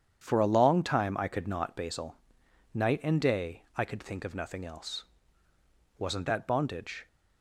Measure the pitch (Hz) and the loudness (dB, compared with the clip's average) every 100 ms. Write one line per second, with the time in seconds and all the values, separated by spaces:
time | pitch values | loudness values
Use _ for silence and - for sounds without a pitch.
0 | _ _ - 117 107 110 131 175 175 135 | _ _ 0 4 6 6 6 6 2 2
1 | 98 98 98 104 90 90 85 - 85 - | 2 0 -2 -2 -4 -4 -4 -4 -6 -6
2 | 82 - _ _ _ _ _ 110 110 147 | -10 -12 _ _ _ _ _ 0 2 2
3 | 151 160 139 104 85 85 _ - 117 110 | 2 2 2 2 -2 -8 _ -4 -4 -6
4 | - 98 95 90 80 92 87 78 - - | -8 -8 -6 -6 -6 -8 -10 -12 -10 -12
5 | - _ _ _ _ _ _ _ _ _ | -12 _ _ _ _ _ _ _ _ _
6 | 95 98 90 110 - 123 143 87 - - | -6 -4 -2 -4 0 0 0 -4 -10 -14
7 | - _ _ _ | -16 _ _ _